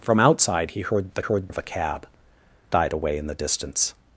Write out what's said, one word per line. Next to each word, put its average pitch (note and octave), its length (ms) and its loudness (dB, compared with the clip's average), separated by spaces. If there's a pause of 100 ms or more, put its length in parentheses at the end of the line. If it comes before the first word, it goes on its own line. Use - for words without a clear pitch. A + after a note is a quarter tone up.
From A2 180 4
outside G#2 520 4
he G2+ 100 -6
heard F#2+ 320 -2
the - 80 -4
heard F#2+ 320 -2
of - 120 -8
a - 40 -4
cab. D#2 460 -6 (640)
Died E2 220 2
away D#2 240 -2
in D2+ 80 -6
the D2+ 80 -6
distance. - 600 -4 (240)